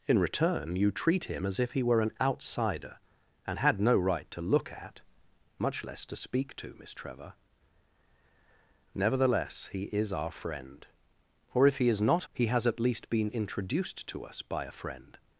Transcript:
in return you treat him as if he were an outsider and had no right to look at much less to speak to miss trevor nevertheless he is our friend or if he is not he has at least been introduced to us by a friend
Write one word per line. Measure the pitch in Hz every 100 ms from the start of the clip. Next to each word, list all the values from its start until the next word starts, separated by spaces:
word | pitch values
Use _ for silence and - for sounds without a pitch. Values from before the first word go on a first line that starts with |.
| -
in | 117
return | 85 - 170 175 76
you | 90 101
treat | 98 - 185
him | - 76
as | 95 98
if | 123
he | 139
were | 120 117
an | 110 -
outsider | 135 131 - - 110 78 73 - _ _ _ _
and | - 101
had | 139 101
no | 107 113
right | 92 82 -
to | -
look | 85 147 -
at | - 98 - - _ - _ _ _
much | 123 135
less | 127 - -
to |
speak | - - 127 135 -
to | 85 -
miss | -
trevor | - 71 65 78 - _ _ _ _ _ _ _ _ _ _ _ _ _ _ _
nevertheless | - 101 127 131 104 73 - -
he | 98
is | 95 104 107
our | 85 80
friend | - 85 73 65 69 - _ _ _ _ _ _
or | 127 139
if | 135
he | 120
is | 104
not | 107 175 -
he | - 113
has | 120 113
at | 110
least | 123 117 -
been | 113 107
introduced | 113 101 - 92 143 185 - -
to | -
us | 55 -
by | - 80
a | 69
friend | - 78 65 65 - _